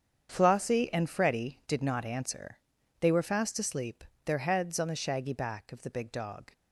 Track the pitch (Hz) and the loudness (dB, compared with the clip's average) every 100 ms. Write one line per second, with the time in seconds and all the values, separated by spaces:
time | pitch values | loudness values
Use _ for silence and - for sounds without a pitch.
0 | _ _ _ - 180 202 - 233 247 170 | _ _ _ 4 6 6 2 2 2 0
1 | 165 - 175 117 120 - - 147 139 123 | 0 4 2 2 -4 -10 -4 -2 0 -2
2 | 113 123 127 - 50 - _ _ _ _ | -4 -6 -6 -8 -12 -16 _ _ _ _
3 | 170 170 165 202 220 - 208 147 120 - | 4 4 2 -2 -2 -4 -4 -4 -6 -8
4 | - _ - 151 143 185 175 165 165 160 | -20 _ -2 -2 2 0 0 -2 -2 -2
5 | - 135 131 127 120 104 - 123 127 123 | -2 -2 -2 -4 -4 -6 -12 -12 -8 -8
6 | 117 120 107 101 - _ _ | -6 -8 -8 -10 -16 _ _